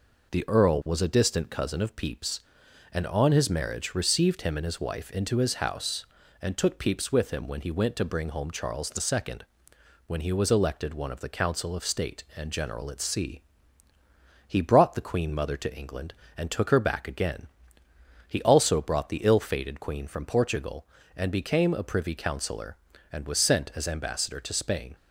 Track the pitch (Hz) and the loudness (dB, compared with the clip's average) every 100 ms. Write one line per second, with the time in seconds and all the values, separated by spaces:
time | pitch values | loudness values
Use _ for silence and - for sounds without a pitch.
0 | _ _ _ 90 - 110 95 73 80 82 | _ _ _ -2 4 6 6 6 2 0
1 | 87 120 - 85 78 - 76 76 110 - | 4 4 4 0 -4 -4 -4 -2 -4 -4
2 | 78 - - - _ _ _ - - 90 | -6 -4 -8 -8 _ _ _ -20 -8 -6
3 | 85 98 139 147 127 85 58 57 - - | 0 4 6 6 4 0 -2 -6 -4 -2
4 | - - 175 180 85 76 80 - 67 52 | 2 4 2 2 -2 -2 -4 -4 -4 -6
5 | - 95 101 120 123 - 57 - - - | -6 -4 0 2 0 0 -2 -2 -6 -6
6 | - _ - _ 92 92 - - - 95 | -10 _ -20 _ -6 0 0 2 -2 -2
7 | - 123 - 69 64 71 87 82 113 - | 2 2 2 -4 -4 -6 -4 0 -2 0
8 | 82 82 80 76 73 - 62 58 76 - | -2 -2 -4 -6 -6 -6 -6 -4 -6 -4
9 | - 123 - 60 - _ - _ _ _ | -2 -2 -4 -12 -14 _ -20 _ _ _
10 | _ 85 87 92 101 110 87 - 76 76 | _ -4 0 2 4 4 4 0 -8 -6
11 | 69 62 76 - 87 85 85 90 - - | -6 -6 -10 -2 -2 -2 -6 -6 -4 -4
12 | 71 - - - 78 80 69 57 67 - | -4 -8 -16 -10 -6 -4 -6 -6 -10 -8
13 | - - 82 - _ _ _ _ _ _ | -4 -4 -4 -8 _ _ _ _ _ _
14 | _ _ _ _ _ 101 82 123 170 - | _ _ _ _ _ -2 6 8 8 2
15 | - 92 78 76 73 71 - 73 71 65 | -4 -2 -2 -2 -2 -2 -6 -8 -10 -10
16 | 80 - - - 85 - 104 139 101 - | -10 -14 -18 -8 -6 -2 4 4 4 -4
17 | - 69 90 - - _ - - _ _ | -8 -2 -2 -2 -12 _ -20 -20 _ _
18 | - - - - 113 143 - 80 - 76 | -20 -20 -6 0 6 6 6 0 2 -2
19 | - - 107 110 - 73 67 73 - 71 | -2 0 4 4 4 -4 -4 -8 -8 -6
20 | 69 78 73 117 123 - 65 71 - _ | -6 -8 -2 0 0 -2 -6 -12 -16 _
21 | _ - 92 95 - 156 175 - - 95 | _ -4 -2 -2 0 2 2 0 -2 -2
22 | 85 78 - 69 - 57 55 - _ - | -2 -4 -4 -4 -6 -8 -10 -14 _ -20
23 | _ 78 73 73 - 107 - - 85 78 | _ -10 -4 0 2 2 0 -6 -6 -4
24 | 73 - - 71 - - - 87 60 73 | -6 -6 -6 -8 -6 -6 -2 -4 -6 -18
25 | _ | _